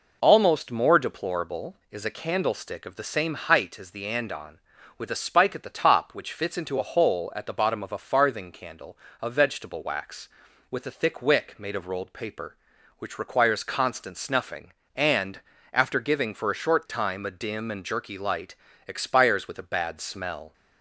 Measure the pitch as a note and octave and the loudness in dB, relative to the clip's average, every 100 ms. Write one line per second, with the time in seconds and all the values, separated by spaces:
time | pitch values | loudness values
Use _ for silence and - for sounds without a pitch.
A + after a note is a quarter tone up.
0 | _ _ C3 A3 G3 D#3 - A#2 B2+ E3 | _ _ 6 8 6 2 -2 0 4 4
1 | B2 - G2 F2+ E2 E2+ B2+ - _ G#2+ | 4 -4 -2 -2 -2 -6 -8 -14 _ -8
2 | G#2+ - D#3+ F#3 D3 G#2+ - E2+ - - | -8 -6 -4 0 0 -2 -8 -10 -10 -12
3 | - D3+ D#3+ C#3+ - D#3+ F#2 - F#2 G2+ | -4 -2 -2 -4 4 4 4 -12 -14 -10
4 | G2+ A#2 A2+ D#2+ D2+ D#2 _ _ - _ | -6 -6 -4 -8 -10 -18 _ _ -20 _
5 | A2+ A#2 - E3+ F#3+ - - - D#3+ F#2+ | -6 -6 4 6 6 2 -12 2 6 6
6 | - G#2 - - E3+ - D#3 C3+ G2+ E3+ | 2 -10 -10 -4 -4 -4 -2 -2 0 4
7 | D3+ F2+ F2 G#2+ - G#2+ A2 A2 G2 G2+ | 4 4 -2 -6 -6 0 0 0 -6 -8
8 | - C3+ C#3+ A2+ A2 - F2 D#2+ D2+ - | 0 4 4 2 -12 -14 -16 -14 -16 -18
9 | - - A#2+ B2 C#3+ - F#2 E2 D#2 D2 | -20 -8 -4 2 2 2 -8 -6 -4 -6
10 | - - - _ - _ _ B2 B2+ - | -8 -16 -18 _ -20 _ _ -8 -8 -2
11 | D#3+ - B2+ C3+ - - G2+ G2 F2 F#2 | -2 0 2 2 0 -12 -6 -6 -4 -6
12 | F#2+ - A2 - D#2+ _ _ _ _ _ | -6 -10 -10 -8 -12 _ _ _ _ _
13 | - - A2 B2+ A#2 G#2+ - - B2+ - | -12 -8 -2 4 4 2 -2 0 0 -2
14 | G2 F2 - C3+ - D2 - _ _ - | -12 -12 -2 -2 -2 -14 -16 _ _ -2
15 | D3+ A#2+ F#2+ F#2+ _ _ _ - C3 B2+ | 0 2 -2 -10 _ _ _ 0 0 0
16 | A#2 D3 A2+ G2+ G#2+ G2 - D#3+ - B2 | 0 0 -2 -2 -4 -2 0 0 0 -4
17 | G#2 F#2+ G2+ F#2 G#2+ G#2+ A2+ G2+ F#2 A2+ | -4 -4 -8 -6 -6 -6 -6 -8 -6 -6
18 | - F#2+ G2+ F2 F2+ - _ _ - - | -6 -6 -4 -4 -6 -20 _ _ -14 -10
19 | - B2+ B2+ G2 - - F2+ F#2+ E2 D#2+ | 2 4 6 4 -2 -14 -6 -4 -4 -6
20 | - G2 F2+ D2+ D#2 _ _ _ | -12 -8 -8 -8 -14 _ _ _